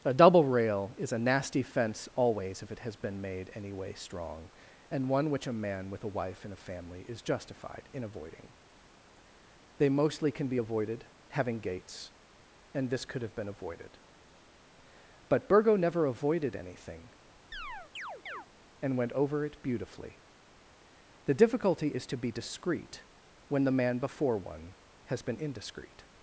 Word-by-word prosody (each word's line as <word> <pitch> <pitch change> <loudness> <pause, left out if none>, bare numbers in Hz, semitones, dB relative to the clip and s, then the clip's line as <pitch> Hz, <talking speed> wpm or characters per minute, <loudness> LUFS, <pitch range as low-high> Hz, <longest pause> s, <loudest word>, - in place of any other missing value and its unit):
A 125 - +2
double 170 +1 +12
rail 110 -6 +2
is - - -4
a 120 - 0
nasty 135 +4 +3
fence 115 -3 -2
always 105 -6 +1
if 105 - -14
it 110 - -10
has 115 -3 -8
been 100 -2 -7
made 95 -1 -8
any 100 -3 -10
way 95 -1 -8
strong, - - -10 0.4
and 130 -2 -2
one 135 +3 +3
which 140 -2 -1
a 130 - -3
man 100 -3 -5
with 100 - -10
a 105 - -5
wife 95 -1 -6
and 105 - -11
a 95 - -16
family 90 0 -11
is 120 -3 -10
justified - - -6
in - - -7
avoiding. - - -13 1.2
They 145 -2 +5
mostly 150 +1 +3
can 150 -1 -3
be 130 0 -1
avoided, 115 -1 -2 0.2
having 130 -5 -1
gates; 90 -3 -8 0.6
and 130 -2 -2
this 130 -1 -1
could 130 -1 -7
have 115 0 -8
been 100 - -6
avoided. 100 - -12 1.3
But - - +2
Burgo 215 +3 +8
never 170 -4 +3
avoided 145 +2 0
anything, 85 -2 -13 1.7
and 135 -2 0
went 120 -1 0
over 145 +2 +1
it 150 - -13
beautifully. 120 -8 -6 1.1
The 145 - +4
difficulty 200 - +5
is 125 -3 -4
to 140 - -5
be 120 -1 -2
discreet 115 0 -5 0.4
when 140 -1 +3
the 130 - +4
man 125 -1 +3
before 125 -3 0
one 85 0 -11 0.3
has - - -4
been 120 - -4
indiscreet. 150 -3 -9
125 Hz, 155 wpm, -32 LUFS, 100-140 Hz, 1.7 s, double